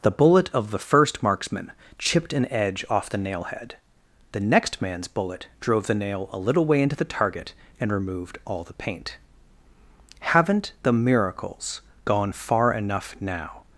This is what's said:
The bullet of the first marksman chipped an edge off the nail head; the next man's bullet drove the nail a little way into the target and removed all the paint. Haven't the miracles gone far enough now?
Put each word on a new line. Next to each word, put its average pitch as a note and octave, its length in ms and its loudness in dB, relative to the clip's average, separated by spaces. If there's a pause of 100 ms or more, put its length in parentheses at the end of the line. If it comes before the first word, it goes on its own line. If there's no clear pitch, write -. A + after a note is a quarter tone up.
The G#2+ 80 4
bullet F3 420 6
of G#2+ 180 0
the G#2 80 -4
first - 420 2
marksman G2 500 -2 (280)
chipped - 340 0
an C3 180 0
edge G2+ 380 -2
off G#2 200 0
the - 80 -4
nail F#2+ 260 -4
head; - 320 -10 (560)
the - 80 -4
next A#2 420 2
man's F2+ 260 -4
bullet F2+ 400 -6 (120)
drove A2 280 2
the A2+ 60 2
nail G2+ 380 -2
a G2+ 80 -8
little C#3 260 2
way D3+ 160 4
into C#3+ 140 2
the E3+ 100 -2
target F2 480 -2 (260)
and A2 120 -2
removed F#2+ 540 -4
all F2+ 180 -6
the - 100 -14
paint. - 440 -8 (1040)
Haven't G3 520 2 (100)
the B2 100 4
miracles A#2 880 0 (240)
gone G2+ 260 0
far A#2 420 2
enough G2+ 460 -4
now? F2+ 440 -8 (140)